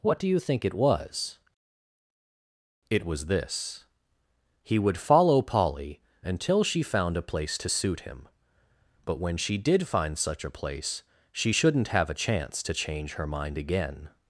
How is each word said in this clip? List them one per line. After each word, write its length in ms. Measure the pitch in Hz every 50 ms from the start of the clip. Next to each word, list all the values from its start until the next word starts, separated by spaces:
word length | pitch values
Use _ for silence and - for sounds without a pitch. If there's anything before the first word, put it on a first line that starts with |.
What 180 | - 214 - -
do 80 | 190
you 120 | 190 190 175
think 260 | - - 139 117 -
it 80 | 95 90
was? 640 | 92 127 143 110 82 73 - - - - - - _ _ _ _ _ _ _ _ _ _ _ _ _ _ _ _ _ _ _ _ _ _ _ _ _ _ _ _ _ _ _
It 160 | 107 101 -
was 220 | 85 80 69 73
this: 580 | 78 98 90 - - - - - - - - - _ _ _ _ _ _ _ _ _ _ _ _ _ _ _ _
He 160 | - 110 107
would 180 | 101 101 92
follow 440 | 87 - - 143 165 180 175 143 135
Polly 600 | 123 - - 110 90 78 73 71 71 73 76 _ _ _ _ _ -
until 400 | 85 76 - - - 185 208 208
she 200 | - - 170 156
found 340 | - - 101 90 87 85
a 40 | 85
place 360 | 80 - - 80 78 76 -
to 120 | - - 95
suit 320 | - - - 101 87 -
him, 280 | - - - 64 - - _ _ _ _ _ _ _ _ _ _ _ _ _ _ _
but 140 | - 82 78
when 180 | 90 87 85
she 220 | 85 - - 107 101
did 300 | 104 147 180 190 180 -
find 300 | - 95 80 78 76 -
such 260 | - - 78 - -
a 60 | 73
place 520 | - - - 71 71 71 - - - - _ _ _ _ _ _
she 200 | _ - - 113
shouldn't 380 | 107 - - 165 147 139 110 -
have 220 | - 95 82 -
a 40 | 78
chance 480 | - - - - 85 71 - - -
to 120 | - - 82
change 400 | - - - 76 76 76 73 -
her 120 | - 80
mind 320 | 76 73 73 73 76 73 80
again. 520 | 73 71 87 95 82 69 65 65 76 78 _ _ _